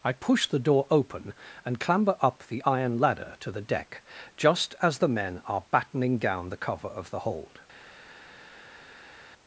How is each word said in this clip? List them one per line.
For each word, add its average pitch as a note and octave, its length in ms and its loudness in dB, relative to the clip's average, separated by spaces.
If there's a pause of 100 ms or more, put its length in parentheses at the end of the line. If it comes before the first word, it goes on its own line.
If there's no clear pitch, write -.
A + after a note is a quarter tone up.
I B2 100 0
push - 340 2
the D3 120 0
door C#3 300 4
open A2 460 0 (280)
and B2 160 -4
clamber G3 420 2
up - 260 0
the A#2+ 160 -8
iron B2+ 320 2
ladder B2 440 0
to - 120 -8
the G2+ 100 -8
deck, - 440 -6 (320)
just - 440 2
as E3 180 2
the F3 100 4
men G2 380 -2
are G2 260 -2
battening B2+ 460 0
down F#2 320 -2
the - 120 -10
cover G2 260 -6
of F#2 220 -10
the - 100 -6
hold. - 420 -8 (1800)